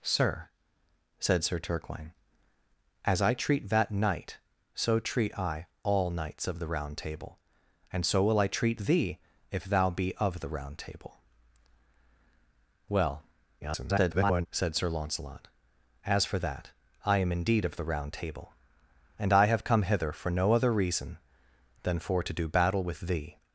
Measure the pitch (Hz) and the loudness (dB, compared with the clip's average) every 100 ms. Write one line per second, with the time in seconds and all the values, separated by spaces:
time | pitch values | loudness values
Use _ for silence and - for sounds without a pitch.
0 | - - 120 80 - _ _ _ _ _ | -2 0 0 0 -14 _ _ _ _ _
1 | _ _ - 90 - 85 - 82 - 80 | _ _ 0 2 2 -4 -2 -4 -4 -10
2 | 80 _ _ _ _ _ _ _ _ _ | -10 _ _ _ _ _ _ _ _ _
3 | - 92 104 127 - 143 98 110 107 101 | 0 2 2 0 0 -2 2 2 2 2
4 | 104 85 - - _ _ _ - - 113 | 0 0 -6 -18 _ _ _ -4 0 2
5 | - - 107 - 90 78 82 _ 98 101 | 2 0 0 0 -4 -4 -8 _ 0 2
6 | 90 85 78 - - 82 80 80 73 76 | 2 -2 -6 -6 -6 -4 -4 -4 -4 -6
7 | 80 78 - - _ _ _ _ _ 92 | -8 -8 -10 -16 _ _ _ _ _ -4
8 | 85 95 104 107 98 - 117 117 101 175 | 0 2 4 4 2 2 0 0 0 2
9 | 95 80 _ _ _ 95 95 98 92 87 | 0 -6 _ _ _ -8 0 2 2 2
10 | 92 - 101 87 71 76 69 73 - - | -4 0 -2 -2 -6 -6 -8 -12 -12 -14
11 | - - _ _ _ _ _ _ _ _ | -16 -20 _ _ _ _ _ _ _ _
12 | _ _ _ _ _ _ _ _ _ 101 | _ _ _ _ _ _ _ _ _ 2
13 | 80 71 - _ _ _ 76 78 60 98 | 2 -2 -14 _ _ _ -8 -6 0 2
14 | 90 87 98 87 85 - 87 80 90 80 | 4 4 2 2 -2 -2 -2 0 -2 -2
15 | 76 - 71 67 - _ _ _ _ _ | -4 -8 -8 -12 -18 _ _ _ _ _
16 | - - - 95 80 67 - _ _ _ | 0 0 2 -2 -2 -6 -14 _ _ _
17 | - 101 90 87 87 117 85 - 78 76 | 0 2 2 0 2 2 0 -4 -4 -2
18 | 73 - 82 73 - _ _ _ _ _ | -4 -6 -8 -8 -16 _ _ _ _ _
19 | _ - 104 98 104 113 - 113 92 104 | _ -4 4 6 6 2 2 2 2 0
20 | 78 - 90 90 95 117 123 110 90 - | 0 -4 -2 0 2 4 2 2 0 -2
21 | 71 80 _ _ _ _ _ _ - 85 | -8 -12 _ _ _ _ _ _ -2 -2
22 | - 92 - 85 82 90 90 98 90 80 | 0 -2 -2 -4 0 2 2 2 -2 -6
23 | 87 85 78 - _ | -2 -4 -4 -18 _